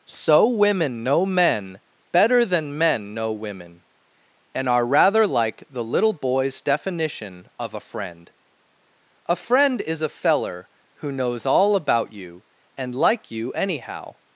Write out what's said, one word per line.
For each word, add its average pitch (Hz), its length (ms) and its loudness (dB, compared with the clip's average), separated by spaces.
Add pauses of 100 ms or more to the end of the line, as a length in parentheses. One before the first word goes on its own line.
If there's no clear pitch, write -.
So 165 420 4
women 196 560 0
know 147 220 2
men 135 540 0 (320)
better 226 320 4
than 160 340 -2
men 123 360 0
know 113 180 -2
women, 95 520 -8 (720)
and 131 140 -2
are 123 180 2
rather 185 400 4
like 117 440 -2
the 127 140 -6
little 175 300 0
boy's 131 480 -2
definition 143 880 -4 (100)
of 110 140 -6
a 110 60 -8
friend: 87 520 -10 (960)
"A 175 80 2
friend 262 460 2
is 156 200 -4
a 156 80 -2
feller 113 580 -2 (280)
who 147 160 -6
knows 123 340 -2
all 180 300 2
about 135 380 0
you, 90 300 -12 (320)
and 127 200 -6
like 180 360 0
you 113 200 -4
anyhow." 139 640 -6 (200)